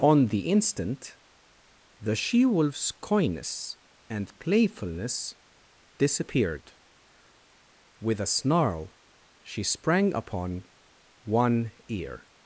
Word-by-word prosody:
On 145 -2 +7
the 105 +6 -2
instant, 205 - 0 0.8
the 110 0 -1
she 240 - +3
wolf's 160 - +2
coyness 190 - -2 0.3
and 105 -4 -7
playfulness 175 - 0 0.6
disappeared. 125 - +1 1.3
With 110 0 -1
a 100 - -2
snarl 130 - +2 0.5
she - - -7
sprang 190 +5 +2
upon 90 -4 -6 0.6
One 115 0 +2 0.2
Ear. 105 -7 -9
120 Hz, 85 wpm, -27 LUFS, 105-170 Hz, 1.3 s, On